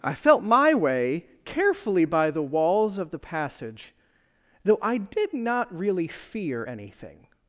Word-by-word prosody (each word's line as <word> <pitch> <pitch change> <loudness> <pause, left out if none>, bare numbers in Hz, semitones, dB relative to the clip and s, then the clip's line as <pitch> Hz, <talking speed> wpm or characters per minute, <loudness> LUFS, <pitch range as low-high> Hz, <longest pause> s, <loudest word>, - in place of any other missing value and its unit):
I - - -2
felt 300 -5 +5
my 255 +8 +6
way 130 - 0 0.2
carefully 280 - +1
by 155 -1 +1
the 155 +1 -3
walls 175 +8 +1
of 180 -5 -6
the 165 - -9
passage, 130 - -9 0.7
though 215 +2 +4
I 225 +4 0
did 375 - -4
not 240 - -2
really 185 -1 -2
fear 150 - -8
anything. 105 -6 -15
185 Hz, 145 wpm, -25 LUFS, 155-235 Hz, 0.7 s, my